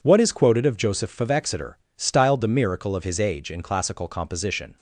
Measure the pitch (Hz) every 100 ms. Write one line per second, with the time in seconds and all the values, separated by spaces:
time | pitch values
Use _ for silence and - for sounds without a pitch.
0 | 135 208 226 - 127 117 139 107 110 98
1 | 113 - 120 147 - 87 69 - _ _
2 | - 147 131 139 110 127 107 90 101 95
3 | 92 87 104 73 - 85 85 95 - 95
4 | 87 - 85 87 98 - 53 -